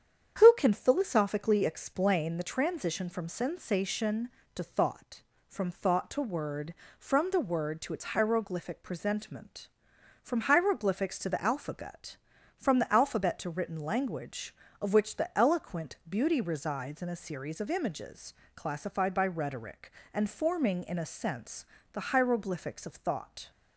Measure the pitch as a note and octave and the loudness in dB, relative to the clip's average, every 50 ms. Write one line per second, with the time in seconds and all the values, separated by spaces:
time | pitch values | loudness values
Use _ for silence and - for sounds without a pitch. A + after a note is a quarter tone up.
0 | _ _ _ _ _ _ _ - G#4 A#4 A#4 - - A#3 G#3 - - B3+ C4 E4+ | _ _ _ _ _ _ _ 12 12 12 12 10 4 4 4 4 4 4 4 4
1 | F#4+ - - A3+ G3+ G3 - G#3 - A3 G#3 G#3 F3+ D#3 - - - - _ - | 2 2 2 2 2 2 0 -2 2 2 2 4 2 0 -2 -4 -16 -10 _ 0
2 | F#3 G3+ G3 E3 D3+ E3 E3 E3+ F3+ - - B3+ C#4 E4+ F#4 D4 - E3+ - - | 2 2 2 2 0 -2 -4 -4 -6 -4 -2 -2 -2 -2 -2 -2 -4 -4 -4 -4
3 | F#3 F3 - F#3 D#3+ E3+ - - - C#4 F4 F#4 - - G#3+ F#3 G3 - - - | -6 -6 -6 -8 -8 -8 -6 -4 -4 -4 -4 -8 -4 -2 -2 0 0 -2 -4 -4
4 | A3+ G#3+ G#3+ A3 A#3 B3 _ _ _ _ _ - F3 _ _ - F3 C3 - - | -2 -2 -2 -4 -6 -8 _ _ _ _ _ -10 -10 _ _ 2 2 2 0 -6
5 | - _ - - _ _ _ _ _ _ - - F#3+ F3+ E3+ _ - G3 F3 F3+ | -18 _ -20 -20 _ _ _ _ _ _ -6 -4 -4 -4 -4 _ 0 2 2 2
6 | - - - C#4+ C#4+ A3 F3+ E3 D3+ D3+ C#3+ D3 D3+ D#3+ E3+ - - - - _ | 0 -2 -6 -4 -4 -2 -2 -4 -2 -2 -4 -4 -6 -8 -10 -14 -20 -20 -20 _
7 | - - C4+ C#4 E4 F#4+ F#4+ F#4 A#3+ E3+ F3 D#3+ D3+ D3+ D#3+ D#3+ - - E3+ - | -4 2 2 2 2 2 0 0 0 0 -2 -2 -2 -2 -4 -6 -6 -8 -8 -8
8 | - - - - G#3+ G#3+ A#3 A3+ G#3+ - F#3 E3+ - - E3 _ _ - F3+ E3 | -8 -4 0 0 2 4 2 0 0 -2 -6 -6 -4 -6 -12 _ _ -10 -8 -4
9 | - G#3 G#3+ G#3+ - - - A#2 - - _ - - _ _ _ _ _ _ _ | -2 -2 -2 -2 -4 -8 -14 -14 -14 -16 _ -20 -20 _ _ _ _ _ _ _
10 | - - _ _ _ - B3 A#3 G#3+ - C#4+ E4+ F4+ G4+ F#4 A#3 - G3+ F3+ - | -20 -20 _ _ _ -4 -4 -2 2 4 4 4 4 2 0 2 0 -2 0 0
11 | G3 F3+ - - - F#3 E3+ - - G#3+ C4 D4 - - - - - - - - | -4 -4 -4 -8 -4 -4 -4 0 0 0 -2 -2 -6 -10 -10 -10 -12 -14 -14 -16
12 | - - - _ _ _ _ _ _ _ _ _ - C#4 B3+ B3+ - - - A3+ | -18 -20 -20 _ _ _ _ _ _ _ _ _ 2 2 4 4 2 4 4 4
13 | C4+ - - G3+ F#3 F3 - - - F3+ D#3+ F3 F3+ - D#3+ D#3+ D3 D3+ F#3+ B3 | 4 4 0 0 0 0 -2 -2 -8 -6 -4 -4 -4 -4 -6 -8 -4 -2 -2 -2
14 | C#4 A#3+ E3+ B2 A#2+ - - - - - _ _ - - _ _ - G3+ G3 G#3+ | -2 -4 -6 -8 -8 -10 -10 -12 -12 -12 _ _ -20 -20 _ _ -2 4 4 4
15 | G#3 - - - - - _ - A3+ C#4+ E4+ E4 - - - E3+ D#3+ - - _ | 4 4 -4 -6 -6 -2 _ 4 4 4 4 2 -2 -8 -8 -8 -8 -8 -12 _
16 | _ D#3+ E3 G#3 C4 E4+ E4+ C4+ F#3+ E3+ E3 C#3+ - D#3+ C#3+ C#3 B2+ C#3 D#3 - | _ -6 -2 -2 0 2 0 0 0 -2 -4 -2 -2 -4 -4 -4 -6 -8 -8 -8
17 | F3 F3 F3 - - - D#3 C3 C3+ D3 D#3+ - G#3 A3 E4 G4 D#4+ G3+ D#3 - | -6 -8 -8 -8 -8 -10 -10 -8 -6 -8 -6 -6 -4 -4 -2 -2 -2 -4 -6 -6
18 | - - - - - - _ _ - - _ - - D#3+ D3 C#3+ - G3+ - - | -12 -12 -14 -16 -20 -20 _ _ -20 -20 _ -10 -8 -8 -8 -6 -8 -6 -2 0
19 | F#3 G3 F3+ G3 F#3 F#3+ F3 D#3+ D3 C#3+ C3+ A#2+ A2+ G2 - _ - - _ - | -2 0 2 0 0 0 0 -2 -4 -4 -4 -8 -10 -12 -14 _ -20 -20 _ -20
20 | - - - G#3 G#3+ G#3 - - D4+ E4 F4+ F4 C#4+ G#3 F3+ F3 - - F3 F3 | -20 -6 -2 -2 -2 -2 -2 0 0 0 2 2 0 0 0 -2 -4 -4 -4 -4
21 | D#3+ - - - - G#3 C#3 A#2+ A2 - - - - _ - - _ _ - G3+ | -4 -6 -8 -6 -4 -4 -4 -4 -10 -14 -16 -16 -18 _ -20 -20 _ _ -12 -10
22 | - - - C4 B3+ B3 B3 A3 - F#3+ F3+ E3 - C#3+ - - - E3+ - - | -6 2 2 2 4 4 2 0 0 -4 -6 -4 -6 -10 -10 -8 -14 -14 -14 -4
23 | _ F3 D3 - - - _ - - - _ _ _ _ _ | _ -2 -2 -2 -6 -10 _ -18 -18 -18 _ _ _ _ _